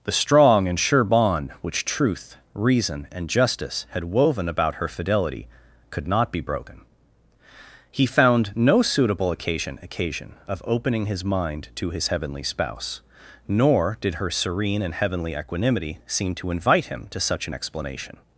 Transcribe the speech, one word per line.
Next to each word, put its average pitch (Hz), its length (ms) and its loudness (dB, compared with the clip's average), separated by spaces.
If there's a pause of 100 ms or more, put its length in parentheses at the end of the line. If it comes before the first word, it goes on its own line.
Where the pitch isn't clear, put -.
The 101 80 -4
strong 120 560 6
and 87 120 0
sure 135 240 4
bond 98 480 2 (100)
which - 240 -6
truth, - 520 -2 (180)
reason 104 560 0
and 82 180 -6
justice - 640 0
had 87 140 -4
woven 107 440 2
about 80 260 0
her 85 120 -4
fidelity 85 600 -2 (440)
could 78 160 -6
not 107 240 0
be 87 100 -4
broken. 69 400 -8 (1080)
He 120 160 2
found 120 480 4
no 135 260 6
suitable 98 480 2
occasion 82 540 -4
occasion 82 500 -6 (140)
of 98 180 -6
opening 117 400 0
his 98 180 -4
mind 90 520 -2
to 87 160 -4
his - 160 -4
heavenly 73 340 -4
Spouse, - 600 -6 (460)
nor 107 540 2
did 95 140 -2
her 87 160 -4
serene 101 500 -2
and 85 140 -4
heavenly 87 400 -2
equanimity 85 720 -2
seem 92 260 -4
to 90 160 -6
invite 120 360 0
him 58 260 -12
to - 80 -8
such - 280 -4
an 78 60 -8
explanation. 69 680 -10 (200)